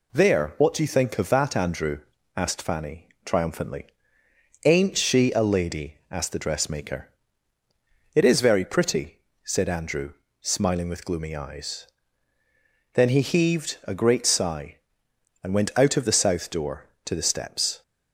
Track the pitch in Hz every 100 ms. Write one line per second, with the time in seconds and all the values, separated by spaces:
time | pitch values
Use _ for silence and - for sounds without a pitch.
0 | _ 139 196 104 73 - 147 - 151 -
1 | 127 - 95 135 139 110 90 85 78 73
2 | _ _ _ - 90 - - 80 76 80
3 | _ _ - 87 82 - - 71 - _
4 | _ _ _ _ _ _ 147 175 196 -
5 | - 127 127 113 107 98 85 78 73 _
6 | _ 90 - 82 82 76 - 76 71 67
7 | - _ _ _ _ _ _ _ _ _
8 | _ 147 208 220 120 101 92 - 131 78
9 | 71 _ _ _ - - 90 85 80 73
10 | 69 - _ _ - - 95 90 87 85
11 | - 85 78 76 71 73 - - - _
12 | _ _ _ _ _ _ _ _ _ -
13 | 123 135 127 175 165 165 143 - - 90
14 | 113 120 - - 90 78 71 - _ _
15 | _ _ _ _ 92 101 101 - 139 151
16 | 117 - 101 87 - 85 73 67 - _
17 | - 82 - - - - - - _ _
18 | _